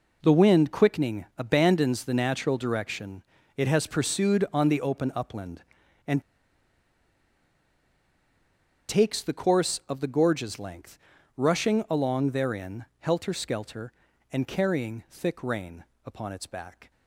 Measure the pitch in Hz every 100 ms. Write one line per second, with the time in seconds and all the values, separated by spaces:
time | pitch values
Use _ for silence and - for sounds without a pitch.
0 | _ _ 160 151 208 170 147 - 208 -
1 | 131 107 - - 117 147 170 180 139 120
2 | - 123 123 131 - 131 123 113 104 -
3 | 101 95 _ _ _ - 135 156 - 160
4 | 131 - 196 202 190 147 151 143 139 139
5 | 131 120 123 110 92 82 _ _ _ _
6 | - 143 _ _ _ _ _ _ _ _
7 | _ _ _ _ _ _ _ _ _ _
8 | _ _ _ _ _ _ _ _ - 190
9 | 214 - - 143 185 180 170 - - 135
10 | 139 135 165 151 113 - 101 85 - -
11 | _ _ _ - 139 175 226 220 - 151
12 | 131 131 139 131 131 104 92 107 117 _
13 | - 170 - 180 - 110 107 110 117 _
14 | _ _ _ 135 131 - 190 165 113 113
15 | - - 135 - 127 110 87 85 - _
16 | - - 107 95 - 92 87 _ - _